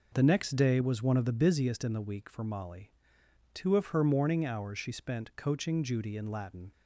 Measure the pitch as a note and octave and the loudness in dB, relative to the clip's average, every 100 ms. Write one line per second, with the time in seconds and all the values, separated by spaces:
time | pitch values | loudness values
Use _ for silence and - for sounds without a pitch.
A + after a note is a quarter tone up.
0 | _ - C3+ G3 - C3+ C3+ B2+ B2+ A#2 | _ 4 6 4 0 2 4 4 2 0
1 | B2+ C3 B2 A#2 E3 D#3 B2+ A#2 A#2+ A2 | 2 2 2 2 2 4 0 -2 -4 -4
2 | G#2 G2+ - - A2 G2+ F2+ F2 G2 _ | -4 -8 -10 -8 -6 -4 -8 -12 -18 _
3 | _ _ _ _ _ - F#3 G3+ - D#3+ | _ _ _ _ _ -4 2 2 2 2
4 | D3+ C#3 D3 E3 D3+ A2 G2+ G#2 - - | 4 4 2 0 0 -4 -6 -8 -8 -10
5 | - A#2+ A2 - C#3+ D3 - E3 C3 A#2 | -8 -8 -8 -6 -4 -2 -2 -2 0 -2
6 | A2 G#2+ G#2+ G#2+ F#2+ F2+ F2+ _ | -4 -6 -6 -8 -8 -12 -16 _